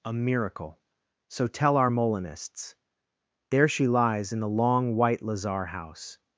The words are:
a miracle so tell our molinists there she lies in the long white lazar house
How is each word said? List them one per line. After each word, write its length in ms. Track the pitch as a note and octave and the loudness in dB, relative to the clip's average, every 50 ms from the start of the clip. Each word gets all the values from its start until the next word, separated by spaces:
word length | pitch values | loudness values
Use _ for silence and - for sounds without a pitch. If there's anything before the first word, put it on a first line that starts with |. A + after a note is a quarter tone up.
| _ | _
a 80 | A#2 | -6
miracle 680 | A2+ A#2 A#2+ B2 B2+ B2 A2 F#2+ _ - E2+ D#2 D#2+ _ _ _ _ _ _ _ _ _ _ | -6 -2 -2 0 0 0 -2 -4 _ -10 -12 -12 -14 _ _ _ _ _ _ _ _ _ _
so 180 | _ - - B2+ | _ -4 -2 -2
tell 320 | A#2 - - D3 C#3+ C#3+ | -2 0 0 2 4 4
our 140 | C#3 B2+ B2 | 4 4 4
molinists 880 | A#2+ A#2+ A#2 A2+ G#2+ G2 F#2 E2 D2+ - - - _ - - - - _ _ _ _ _ _ _ _ _ _ _ _ _ _ _ | 4 2 2 2 0 -2 -4 -8 -10 -12 -16 -16 _ -16 -18 -18 -18 _ _ _ _ _ _ _ _ _ _ _ _ _ _ _
there 180 | C3 C3+ D3 | 4 4 4
she 200 | D3+ - - C#3+ | 4 4 2 2
lies 440 | B2 A#2+ A#2+ A#2+ A#2 A2 G#2 G2+ F#2+ | 2 4 4 2 2 0 -2 -4 -4
in 80 | A2+ A2+ | -4 -4
the 80 | A2 | -2
long 480 | G#2 G#2 A2 A#2 A#2+ B2 B2+ B2+ B2 A2 | -2 0 2 2 2 2 2 0 0 2
white 260 | A2 A#2+ A#2 A#2+ - | 2 2 2 2 -2
lazar 440 | - G#2+ G#2+ G2 F#2+ G#2 F#2+ G2 F#2 | -2 -6 -4 -4 -4 -4 -4 -4 -4
house 540 | E2 F2 F#2 E2 D#2+ D#2+ - - - - _ _ _ _ | -6 -8 -12 -12 -12 -16 -18 -18 -18 -18 _ _ _ _